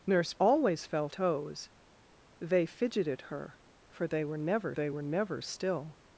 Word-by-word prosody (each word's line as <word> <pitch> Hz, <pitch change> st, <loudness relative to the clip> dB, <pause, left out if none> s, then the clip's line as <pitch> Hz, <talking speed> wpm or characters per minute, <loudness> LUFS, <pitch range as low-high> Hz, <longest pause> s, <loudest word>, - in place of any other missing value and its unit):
Nurse 175 Hz, -4 st, +4 dB
Always 205 Hz, -, +5 dB
fell 150 Hz, -2 st, -1 dB
toes. 145 Hz, -, -2 dB, 0.7 s
They 175 Hz, -1 st, +3 dB
fidgeted 180 Hz, -, -1 dB
her, -, -, -10 dB, 0.3 s
for 170 Hz, -, -3 dB
they 155 Hz, -1 st, -1 dB
were 155 Hz, +1 st, -5 dB
never 185 Hz, +9 st, 0 dB
they 150 Hz, -1 st, -1 dB
were 145 Hz, +1 st, -5 dB
never 175 Hz, +9 st, -1 dB
still. 160 Hz, -5 st, -3 dB
165 Hz, 145 wpm, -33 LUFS, 150-190 Hz, 0.7 s, Always